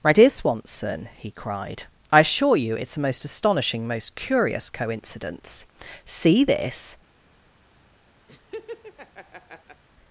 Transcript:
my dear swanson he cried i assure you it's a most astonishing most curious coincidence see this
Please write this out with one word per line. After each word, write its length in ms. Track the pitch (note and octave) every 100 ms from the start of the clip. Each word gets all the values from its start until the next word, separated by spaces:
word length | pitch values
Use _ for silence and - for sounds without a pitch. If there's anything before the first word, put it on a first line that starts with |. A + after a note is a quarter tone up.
my 100 | D#3
dear 180 | E3+ B3+
swanson 760 | - D#3 A2 - - G#2 E2+ A2+
he 140 | - G#2
cried 540 | - A2 G2+ - D#3+ - _ _
i 120 | D3+
assure 340 | D#3 - C#4+
you 220 | G#3 A2+ A2
it's 180 | -
a 60 | D#3
most 240 | C#3+ B2+
astonishing 600 | - - G#3+ E3+ - A#2
most 300 | A#2 A#2 -
curious 540 | - - C4 E3 - -
coincidence 960 | - A2+ A2 - A2 E2+ E2+ - - - _ - -
see 400 | - - E3+ G#3
this 500 | C#4 - - - - - _ _ _ _ _ _ _ _ _ _ _ _ _ - _ A4 A4 A4+ A4 - - G3 - F3+ _ D#3+ - C#3+ _ _ _